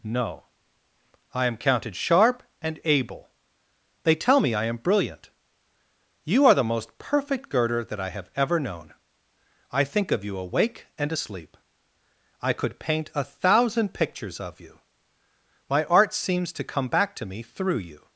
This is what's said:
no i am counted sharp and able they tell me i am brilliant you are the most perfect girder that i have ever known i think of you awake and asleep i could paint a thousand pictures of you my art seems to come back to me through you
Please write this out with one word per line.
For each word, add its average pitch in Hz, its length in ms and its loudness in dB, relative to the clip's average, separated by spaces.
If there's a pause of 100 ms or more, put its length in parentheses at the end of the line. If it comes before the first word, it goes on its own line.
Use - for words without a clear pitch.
no 107 440 -4 (840)
i 127 140 0
am 117 120 -2
counted 120 380 0
sharp 220 460 4 (180)
and 160 240 -6
able 131 460 0 (720)
they 160 140 4
tell 262 240 4
me 131 160 2
i 107 100 0
am 117 120 -2
brilliant 165 520 -2 (960)
you 254 240 4
are 214 80 8
the 117 160 0
most 117 260 -4
perfect 277 540 -4
girder 117 340 0
that 107 160 -8
i 92 100 -6
have 92 260 -10
ever 139 240 0
known 87 360 -8 (760)
i 139 140 0
think 196 260 -2
of 104 140 0
you 98 120 -4
awake 123 500 -2 (100)
and 147 160 -2
asleep 95 460 -8 (880)
i 131 100 0
could - 260 -4
paint 156 360 -4
a 139 100 -2
thousand 214 680 0
pictures 107 440 -4
of 90 220 -10
you - 200 -20 (880)
my 147 160 2
art 190 280 4
seems 180 400 -2
to - 120 -6
come 131 240 -2
back 185 280 0
to 113 100 -8
me 98 160 -8
through 185 360 -4
you 82 260 -10 (100)